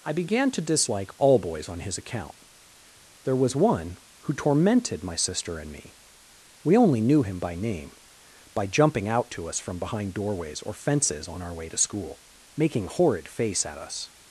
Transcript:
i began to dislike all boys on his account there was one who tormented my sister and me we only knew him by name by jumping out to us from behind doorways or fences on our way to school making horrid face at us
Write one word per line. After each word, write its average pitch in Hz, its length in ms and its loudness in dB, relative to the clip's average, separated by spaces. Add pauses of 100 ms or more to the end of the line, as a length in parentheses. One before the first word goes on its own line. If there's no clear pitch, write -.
i 156 100 -4
began 214 380 2
to 196 100 -4
dislike 143 560 0
all 139 220 8
boys 82 300 -4
on 87 120 -8
his 92 160 -6
account - 380 -8 (880)
there 131 120 0
was 127 200 2
one 110 420 2 (240)
who - 120 -4
tormented 175 720 2
my 87 120 -6
sister 87 440 -4
and 76 120 -12
me - 220 -16 (720)
we 165 140 6
only 165 240 6
knew 135 220 6
him 95 160 -6
by 87 160 -4
name 87 380 -6 (600)
by 101 140 -2
jumping 127 400 2
out 117 240 -2
to 85 160 -10
us - 120 -6
from 92 200 -8
behind 98 340 -6
doorways 95 480 -6
or 107 120 -8
fences 139 540 -2
on 90 140 -10
our 87 120 -8
way 82 160 -10
to 85 80 -8
school 82 420 -4 (380)
making 147 300 0
horrid 120 400 2
face 110 380 -2
at 76 120 -10
us - 340 -12 (200)